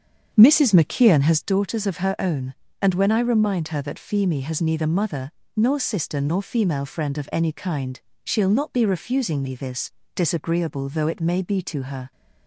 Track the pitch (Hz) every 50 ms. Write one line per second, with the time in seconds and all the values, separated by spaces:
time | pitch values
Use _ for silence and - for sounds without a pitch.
0 | _ _ _ _ _ _ _ - 214 285 - - 294 214 - 170 156 _ - -
1 | 254 220 165 143 139 156 165 - - - 190 196 202 - - 220 196 208 170 -
2 | 180 190 190 - 190 185 160 135 127 131 - _ - - _ _ - 196 180 180
3 | 196 202 220 226 240 240 233 220 214 208 196 180 156 - 160 147 139 147 - -
4 | - - 208 202 202 185 160 139 131 151 160 151 170 160 160 147 160 156 165 190
5 | 214 208 - 135 131 147 _ _ - _ _ 214 220 254 285 285 - - - 175
6 | - - - 143 139 147 165 190 202 - - 233 214 180 151 139 139 - - -
7 | 151 143 139 151 143 - - 165 165 165 - - - 185 160 143 135 127 127 -
8 | _ _ - _ _ - - 226 196 190 202 262 294 - - 254 233 202 190 165
9 | - - 247 269 240 175 156 139 139 135 131 123 139 131 127 - - - _ -
10 | - _ _ - 175 - 175 160 - 165 165 175 170 160 - 139 135 139 143 160
11 | 151 156 165 - 165 170 175 185 185 - 202 190 175 - - 143 127 135 139 131
12 | 127 135 _ _ _ _ _ _ _